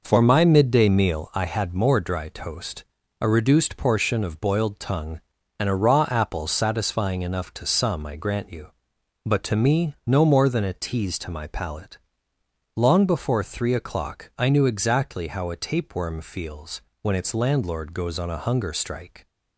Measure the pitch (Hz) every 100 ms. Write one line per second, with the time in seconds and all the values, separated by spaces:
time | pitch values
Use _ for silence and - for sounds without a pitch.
0 | - 110 117 139 170 151 135 120 107 98
1 | 95 78 - 98 87 107 92 87 120 123
2 | 82 85 78 - - 76 - - _ _
3 | _ _ 110 113 113 151 - - 127 110
4 | - 117 107 76 104 101 110 98 - 90
5 | 80 82 _ _ _ - 101 95 110 143
6 | 151 120 107 82 78 - 110 110 - -
7 | 98 92 90 92 90 - - - 117 85
8 | 73 76 104 101 - 80 78 _ _ _
9 | _ _ 110 104 - 107 127 160 165 -
10 | - 139 160 139 135 120 98 - - 123
11 | 95 - - 80 76 - 85 76 - -
12 | _ _ _ _ _ _ _ - 123 180
13 | 185 170 - 113 98 - 120 123 - 92
14 | 73 - - - 123 143 135 104 113 127
15 | 135 95 82 98 87 85 - 165 151 90
16 | 85 80 - - 80 76 87 - _ _
17 | 107 95 - 117 123 143 87 80 78 85
18 | 87 82 85 80 - 127 92 78 - 90
19 | 90 - _ _ _